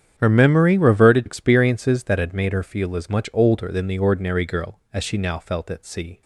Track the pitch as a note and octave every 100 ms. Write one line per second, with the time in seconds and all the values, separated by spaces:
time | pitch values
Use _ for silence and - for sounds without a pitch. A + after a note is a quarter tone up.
0 | _ _ A2+ A2 C#3 D#3 E3+ F#3+ D3 G2+
1 | A2+ C3 A#2 - - B2 B2 A#2+ - B2+
2 | - F#2 F2 F#2+ F#2+ F#2+ F2 G2+ F#2 F2+
3 | - G#2 - A2+ A#2 A2+ F2+ F#2 F#2+ F#2+
4 | G2 F#2+ F#2 F2+ F2 F2 F2 - _ G2+
5 | - G#2 F#2 E2+ _ F2 - E2 - -
6 | E2+ F#2